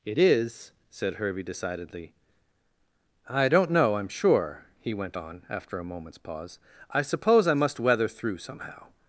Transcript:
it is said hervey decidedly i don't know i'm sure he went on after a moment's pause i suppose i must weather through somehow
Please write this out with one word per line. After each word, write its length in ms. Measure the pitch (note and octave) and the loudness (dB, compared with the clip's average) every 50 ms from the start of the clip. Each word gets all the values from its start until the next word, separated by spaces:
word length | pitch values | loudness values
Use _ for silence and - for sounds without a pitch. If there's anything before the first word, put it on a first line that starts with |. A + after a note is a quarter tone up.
| _ | _
it 140 | G#2+ G#2+ | -4 2
is 540 | C#3 F3+ F#3+ C#3+ A2+ A#2 A#2 - - - - _ _ _ _ | 4 4 6 6 4 2 -4 -8 -14 -20 -20 _ _ _ _
said 280 | - - G#2 G2 F2 | -10 -6 -6 -6 -4
hervey 260 | - G#2+ G2+ F2+ F#2+ F2+ | -4 -4 -4 -4 -4 -8
decidedly 720 | F2+ F2 - - F2+ F2+ E2+ F2 E2+ - F2 E2 D#2+ _ _ _ _ _ _ _ _ _ _ _ _ _ _ _ _ _ _ _ _ _ _ _ - | -8 -8 -8 -6 -6 -6 -8 -10 -12 -12 -14 -14 -16 _ _ _ _ _ _ _ _ _ _ _ _ _ _ _ _ _ _ _ _ _ _ _ -6
i 220 | B2 C#3 C3+ C3 | -2 0 2 4
don't 200 | D3 F#3 F#3 D#3 | 4 4 4 4
know 260 | E3+ E3+ C#3+ A2 G#2 | 2 2 4 4 2
i'm 120 | G#2 G2 F#2+ | -2 -4 -6
sure 560 | - - - G3 D3+ G#2 E2+ D2+ D2+ - - _ _ _ | -8 0 4 4 4 4 2 -2 -10 -14 -20 _ _ _
he 160 | _ B2 G#2+ | _ -6 -6
went 240 | G2 G2 F2+ - | -4 -6 -6 -8
on 280 | F2+ E2 D#2+ E2+ F2 _ - | -10 -10 -10 -16 -16 _ -10
after 300 | - G2 - _ - F2+ | -10 -10 -8 _ -10 -8
a 80 | F2 | -8
moment's 300 | F2+ F2 F2 D#2+ D#2+ - | -8 -10 -10 -12 -14 -18
pause 420 | - _ - E2 D#2 E2+ F2+ - _ _ _ _ - - _ | -16 _ -12 -10 -10 -10 -12 -16 _ _ _ _ -20 -20 _
i 100 | - C#3 | -2 -2
suppose 460 | C#3 - - - - A3 A#3 A3+ F#3+ | -2 -2 -4 0 4 6 6 6 6
i 60 | E3+ D3+ | 4 2
must 260 | C#3+ D3 C#3 - - | 2 2 0 -2 0
weather 300 | A#2 B2+ B2 A2 A2+ G#2 | 4 4 4 4 2 -2
through 300 | - - - A2+ F#2+ F2 | -2 -4 -4 -4 -4 -4
somehow 480 | - - - - - E2 - - - - _ _ _ | -10 -14 -14 -14 -14 -14 -14 -16 -20 -20 _ _ _